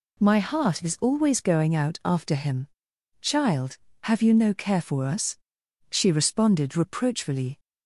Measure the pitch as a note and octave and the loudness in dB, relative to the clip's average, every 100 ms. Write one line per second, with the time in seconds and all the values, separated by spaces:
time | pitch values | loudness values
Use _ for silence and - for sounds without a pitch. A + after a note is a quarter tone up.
0 | _ _ G3+ G#3 F#3 D#4 B3+ D3+ E3 - | _ _ 2 2 0 -2 -2 -2 -6 -2
1 | B3 D4 D4+ B3+ - D#3+ D#3 D#3+ D3 - | -2 0 0 0 0 2 2 0 -2 -4
2 | F3 F3 - C#3+ D3 C3 C3+ _ _ _ | -2 -2 -2 -2 -2 -4 -6 _ _ _
3 | _ _ - D4 C4+ C#3+ C3 - - _ | _ _ -4 0 0 0 -4 -10 -20 _
4 | - A3+ A3+ A3+ G#3+ G3 - F#3 - C#3 | -2 2 4 4 2 0 0 -2 0 -4
5 | C3+ F#3 - - _ _ _ _ _ - | -2 -4 -6 -8 _ _ _ _ _ 0
6 | G3+ D#3 - - A3 F3 C3+ E3 D#3+ - | 2 2 0 2 2 2 0 -2 -2 -2
7 | B3+ A#3 - C3+ B2+ C#3 _ _ | -2 -2 -6 -4 -4 -8 _ _